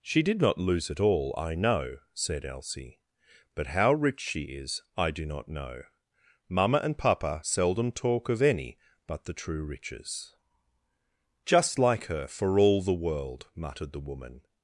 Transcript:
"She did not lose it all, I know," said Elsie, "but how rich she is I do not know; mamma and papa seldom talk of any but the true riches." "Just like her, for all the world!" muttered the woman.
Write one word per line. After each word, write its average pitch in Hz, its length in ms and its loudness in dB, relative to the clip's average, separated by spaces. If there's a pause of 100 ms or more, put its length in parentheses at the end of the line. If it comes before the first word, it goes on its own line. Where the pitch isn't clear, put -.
"She - 200 2
did 196 180 2
not 120 160 4
lose 90 320 0
it 76 100 -6
all, 87 380 2
I 82 160 -4
know," 80 460 0 (160)
said 73 280 -4
Elsie, 65 580 -12 (520)
"but 76 140 -6
how 98 260 4
rich 147 260 0
she - 260 -6
is 67 360 -10 (160)
I 85 140 2
do 78 160 -6
not 73 200 -8
know; 65 360 -10 (680)
mamma 98 300 2
and 151 180 -2
papa 78 460 0
seldom 98 480 0
talk 120 380 -2
of 113 120 0
any 80 360 0 (300)
but 78 180 -6
the 87 80 -8
true 78 320 -6
riches." - 720 -12 (1040)
"Just - 340 4
like 123 280 4
her, 71 220 -4
for 98 320 2
all 101 220 8
the 92 120 2
world!" 73 640 -4
muttered 76 360 -10
the 73 80 -10
woman. 65 460 -12 (180)